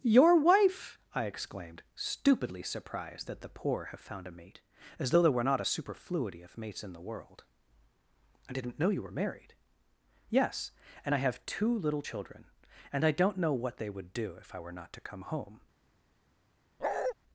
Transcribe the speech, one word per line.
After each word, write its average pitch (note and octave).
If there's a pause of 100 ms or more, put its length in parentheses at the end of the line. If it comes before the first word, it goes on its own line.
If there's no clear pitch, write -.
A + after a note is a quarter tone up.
"Your C4+
wife!" F#4 (160)
I B2
exclaimed, F2 (100)
stupidly -
surprised -
that -
the -
poor G#2+
have -
found F#2+
a F#2
mate F2 (360)
as B2+
though E3+
there E3
were B2
not C3
a G2+
superfluity G#2
of F2
mates A2
in F#2
the E2+
world G2 (1040)
"I B2
didn't A#2+
know D#3+
you E3
were F#2
married?" E3 (760)
"Yes, - (320)
and C#3+
I C#3+
have C3
two A#3
little D3+
children, - (480)
and C#3+
I D#3
don't F#3
know E3
what A#2+
they G#2+
would F#2+
do G2
if -
I F2+
were F2
not F2
to -
come F#2+
home. A2 (1700)